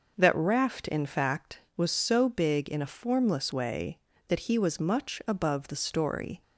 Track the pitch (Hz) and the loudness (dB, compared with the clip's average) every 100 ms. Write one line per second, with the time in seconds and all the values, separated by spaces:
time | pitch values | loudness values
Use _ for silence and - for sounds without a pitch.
0 | _ - 180 - 165 240 262 - - 151 | _ 4 4 4 2 2 2 -2 -4 -2
1 | 143 - 135 143 _ - _ - 170 - | -2 0 0 -2 _ -20 _ -2 0 0
2 | - 233 254 226 160 147 143 151 143 - | 2 4 2 2 2 2 0 -4 -6 -6
3 | 233 254 240 147 - 135 120 - 85 - | -2 2 2 2 -2 -2 -2 -2 -6 -8
4 | _ _ - 170 - 233 185 - 160 247 | _ _ -4 -2 0 2 2 0 0 0
5 | - - - 196 156 143 - 143 - 160 | -2 -8 -4 0 0 -2 -4 -8 -4 -2
6 | 156 - - 180 _ | -2 -2 -6 -10 _